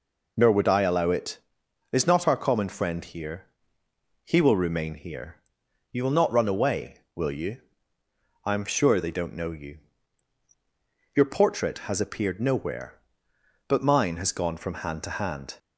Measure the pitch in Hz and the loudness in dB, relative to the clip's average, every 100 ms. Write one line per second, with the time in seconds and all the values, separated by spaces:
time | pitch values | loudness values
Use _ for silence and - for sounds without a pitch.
0 | _ _ _ - 117 101 101 98 95 87 | _ _ _ 4 6 6 4 4 4 2
1 | 87 87 - - _ _ _ _ _ 131 | 2 0 -4 -14 _ _ _ _ _ -2
2 | 143 175 165 135 - 117 98 - 92 85 | 2 2 2 0 0 0 0 -2 -4 -4
3 | - 85 78 85 _ _ _ _ _ _ | -8 -10 -8 -10 _ _ _ _ _ _
4 | _ _ - 170 143 101 87 82 80 73 | _ _ 0 4 4 4 2 0 -4 -8
5 | 87 71 78 - _ _ _ _ _ 123 | -10 -10 -12 -16 _ _ _ _ _ -4
6 | 131 151 170 117 107 98 135 87 64 - | 0 2 4 4 2 0 0 -2 -6 -16
7 | _ - 78 71 87 120 _ _ _ _ | _ -4 -4 -2 -6 -8 _ _ _ _
8 | _ _ _ _ 104 104 101 - 143 101 | _ _ _ _ -4 -2 -2 2 4 4
9 | 85 85 87 82 85 78 71 76 _ _ | 0 -4 -6 -6 -6 -8 -12 -16 _ _
10 | _ _ _ _ _ _ _ _ _ _ | _ _ _ _ _ _ _ _ _ _
11 | _ - 139 - 202 - 85 - - 98 | _ 2 2 4 2 2 -4 -4 -6 -4
12 | 104 - 101 92 131 131 - 62 64 - | -4 -2 -4 -2 -2 -2 -4 -8 -12 -18
13 | _ _ _ _ _ _ _ 139 135 143 | _ _ _ _ _ _ _ 0 4 2
14 | 98 82 90 - 85 82 95 87 85 80 | 2 -2 -4 -2 -4 -2 -8 -6 -6 -6
15 | 92 - 98 71 69 - _ | -8 -4 -4 -4 -12 -18 _